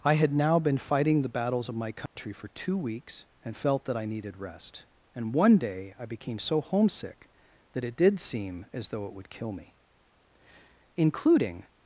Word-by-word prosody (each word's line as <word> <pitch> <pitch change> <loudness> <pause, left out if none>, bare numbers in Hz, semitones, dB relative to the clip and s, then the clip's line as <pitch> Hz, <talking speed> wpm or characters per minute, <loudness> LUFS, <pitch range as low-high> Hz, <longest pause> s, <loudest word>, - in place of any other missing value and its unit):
I 145 +1 +5
had 155 -2 +3
now 150 +3 +4
been 150 -5 +2
fighting 145 +2 +3
the 130 - -3
battles 120 +1 -2
of 125 - -6
my 115 -1 -4
country 105 0 -11
for 105 +1 -14
two 185 +1 -3
weeks, 120 - -7 0.2
and 115 -2 -8
felt 135 +2 0
that 130 -3 -2
I 110 -1 -5
needed 105 -3 -8
rest, 95 -4 -12 0.3
and 115 -1 -5
one 210 +9 +8
day 95 - -6
I 120 - -9
became 115 0 -9
so 155 +9 +1
homesick 195 +6 0 0.4
that 125 - -5
it 120 -1 -6
did 190 +6 +5
seem 100 - -4
as 120 -4 -6
though 105 -3 -6
it - - -11
would 95 -1 -16
kill 115 -1 -8
me. 95 - -14 1.2
Including 235 - +3
125 Hz, 185 wpm, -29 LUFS, 110-155 Hz, 1.2 s, one